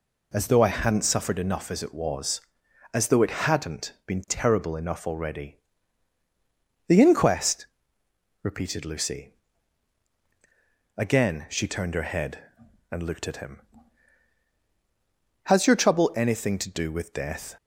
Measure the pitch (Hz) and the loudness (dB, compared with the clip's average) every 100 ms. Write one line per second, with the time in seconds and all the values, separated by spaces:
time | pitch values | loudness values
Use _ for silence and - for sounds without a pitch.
0 | _ _ _ 104 - 123 107 - 120 107 | _ _ _ -6 2 4 4 2 0 0
1 | - 113 - 90 92 90 - 90 - 76 | 0 -2 -2 -4 -2 -4 -6 -8 -8 -6
2 | 82 69 69 - _ _ _ _ - 117 | -6 -4 -6 -8 _ _ _ _ -6 -4
3 | - 123 104 - - 156 90 73 - _ | 2 4 4 2 0 0 -2 -10 -12 _
4 | - 92 - - 120 107 82 80 85 85 | -6 -6 -6 -2 2 2 0 -6 -6 -6
5 | 87 80 80 73 71 _ _ _ _ _ | -6 -6 -6 -8 -12 _ _ _ _ _
6 | _ _ _ _ _ _ _ _ - 175 | _ _ _ _ _ _ _ _ 4 8
7 | 311 339 120 90 - - - _ _ _ | 8 6 4 2 -2 -4 -12 _ _ _
8 | _ _ _ _ 101 - 92 - 78 78 | _ _ _ _ -8 -6 -6 -6 -8 -6
9 | - 65 - _ _ _ _ _ _ _ | -6 -8 -12 _ _ _ _ _ _ _
10 | _ _ _ _ _ _ _ _ _ - | _ _ _ _ _ _ _ _ _ -8
11 | 104 135 113 78 78 - 101 - 90 82 | 2 2 2 -2 -8 -6 -4 -4 -2 -2
12 | 76 87 71 - - _ - _ _ 85 | -2 -4 -6 -8 -20 _ -20 _ _ -8
13 | 85 82 92 - 71 67 _ - _ _ | -6 -6 -8 -10 -14 -16 _ -20 _ _
14 | _ _ _ _ _ _ _ _ _ _ | _ _ _ _ _ _ _ _ _ _
15 | _ _ _ _ - 190 - 247 214 175 | _ _ _ _ 2 4 6 6 4 4
16 | 165 113 120 110 104 98 98 87 80 80 | 2 2 0 0 -2 -4 -4 -4 -4 -4
17 | - 76 71 78 - - | -6 -8 -8 -8 -12 -18